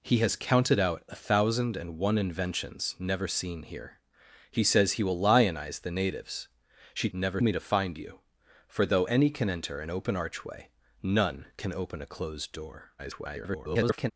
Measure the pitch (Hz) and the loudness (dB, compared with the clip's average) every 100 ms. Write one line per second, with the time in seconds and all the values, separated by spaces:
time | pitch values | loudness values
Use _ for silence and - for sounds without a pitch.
0 | - 117 110 - - 127 123 107 92 82 | 2 2 2 0 2 4 4 4 2 0
1 | - - - 104 107 113 123 98 85 80 | -10 -16 2 4 4 0 -2 -4 -6 0
2 | 98 107 95 85 90 - - - - - | 2 2 0 -2 -4 -4 -8 -8 -10 -6
3 | 92 95 95 - 90 85 73 78 58 - | -4 -2 -2 -4 -4 -8 -8 -10 -12 -18
4 | _ _ - - _ - 104 107 98 - | _ _ -20 -20 _ 0 4 4 4 2
5 | 95 87 101 123 104 78 76 - 90 87 | 0 2 6 6 6 0 -8 -8 -6 -2
6 | 95 69 - - - _ _ _ - - | -2 -4 -10 -12 -12 _ _ _ -12 -4
7 | 110 92 95 95 117 85 - 101 95 78 | -4 -2 -2 2 2 2 0 0 0 -6
8 | - - _ _ _ - _ - 95 92 | -12 -14 _ _ _ -20 _ 0 4 4
9 | 92 123 147 147 110 85 - 71 78 92 | 4 4 4 2 -2 -2 -6 -8 -6 -4
10 | - 95 82 - - - - _ _ _ | -2 -2 -4 -6 -10 -12 -16 _ _ _
11 | 95 104 92 73 80 - 98 90 90 82 | 0 2 2 -2 -14 -8 -6 -4 -6 -8
12 | 73 - 80 76 - - 76 - - - | -10 -8 -6 -6 -10 -10 -12 -14 -20 -14
13 | 69 - 71 73 107 98 73 90 123 - | -12 -10 -10 -8 -6 -6 -2 0 2 0
14 | 117 | -4